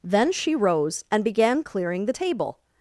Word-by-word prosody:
Then 205 - +3
she 325 -4 0
rose 160 - +1
and 215 0 +2
began 225 +5 +3
clearing 185 - -4
the 260 - 0
table. 355 +5 -3
215 Hz, 170 wpm, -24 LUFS, 185-295 Hz, -, Then